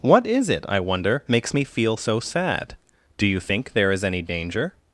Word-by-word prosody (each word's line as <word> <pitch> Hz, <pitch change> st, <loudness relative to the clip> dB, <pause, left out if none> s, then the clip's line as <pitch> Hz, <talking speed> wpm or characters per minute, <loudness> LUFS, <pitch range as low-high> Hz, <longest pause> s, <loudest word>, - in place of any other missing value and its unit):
What 225 Hz, +4 st, +7 dB
is 245 Hz, +4 st, +1 dB
it, -, -, 0 dB
I 100 Hz, -, +1 dB
wonder, 95 Hz, +9 st, 0 dB
makes 120 Hz, +2 st, +1 dB
me 140 Hz, -1 st, +2 dB
feel 115 Hz, -3 st, 0 dB
so 110 Hz, 0 st, -1 dB
sad? -, -, -2 dB, 0.4 s
Do 105 Hz, -, +2 dB
you 95 Hz, -1 st, +2 dB
think 100 Hz, +7 st, -3 dB
there 95 Hz, -1 st, +4 dB
is 95 Hz, +1 st, -2 dB
any 90 Hz, -2 st, -1 dB
danger?" 85 Hz, 0 st, -4 dB
105 Hz, 205 wpm, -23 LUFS, 95-125 Hz, 0.4 s, What